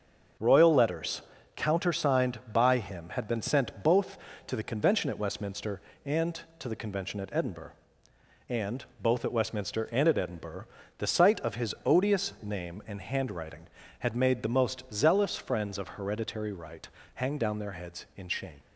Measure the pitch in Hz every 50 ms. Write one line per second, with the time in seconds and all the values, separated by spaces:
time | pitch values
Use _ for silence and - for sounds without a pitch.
0 | _ _ _ _ _ _ _ _ 104 120 131 147 165 165 156 135 117 104 90 82
1 | - - - - - - - - - _ _ - - 151 160 175 - 175 156 -
2 | - 143 131 127 127 127 120 - - 117 104 117 123 127 131 123 104 - 101 87
3 | 82 87 - 127 113 101 117 113 - - - 143 127 - - 104 - 151 180 196
4 | 190 - - - - - - - - - 131 110 104 - 117 107 107 175 220 -
5 | - 139 107 95 104 101 - - 107 101 98 - - 110 101 90 - - - _
6 | _ 139 147 160 165 170 165 - - _ - _ - 123 110 - - 107 95 98
7 | 92 - - 101 98 - 120 156 160 117 85 82 78 - - _ _ _ _ _
8 | _ _ _ _ _ _ _ _ _ - 123 117 104 101 117 131 - - - -
9 | - 113 120 123 - 117 120 117 107 - - 107 98 - - 110 110 - 113 123
10 | 151 165 139 104 92 87 87 82 87 82 80 92 107 - - - - - _ -
11 | 104 - - - 175 202 220 - - 127 - 120 123 101 - - - 127 156 180
12 | 190 208 202 185 - - - - 107 104 104 95 87 87 85 101 - - 101 98
13 | 90 101 131 135 135 117 98 87 80 78 - 78 85 - _ - - - - _
14 | - 120 110 123 131 131 131 117 - 117 120 131 131 117 - - - - 104 104
15 | 120 156 190 202 208 190 - - - - 131 110 107 101 101 - 95 - - -
16 | 98 98 104 107 110 - - 107 107 107 101 87 82 78 82 82 - - _ -
17 | - - _ - 127 135 147 139 117 107 107 107 104 101 92 90 87 87 85 -
18 | - _ _ - 92 87 - - 98 87 73 71 _ _ _